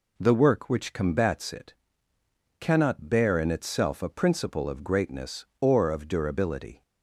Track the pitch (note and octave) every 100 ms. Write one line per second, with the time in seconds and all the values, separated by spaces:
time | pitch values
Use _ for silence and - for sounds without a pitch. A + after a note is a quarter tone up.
0 | _ _ G#2 A#2 C#3+ A2 - A#2+ - -
1 | F#2+ D#2+ A2+ F2+ - - - _ _ _
2 | _ _ _ _ _ _ - D#3+ D3 -
3 | D2+ A#2 A2+ E2+ D#2+ E2 - - F2 -
4 | F2 - F3+ E3+ - - C#2+ C#2 D2+ F#2+
5 | F#2+ C2+ C2 - - _ C3+ B2+ E2 D#2
6 | D2+ E2+ D2+ C#2+ F#2 C#2 A#1+ A#1 _ _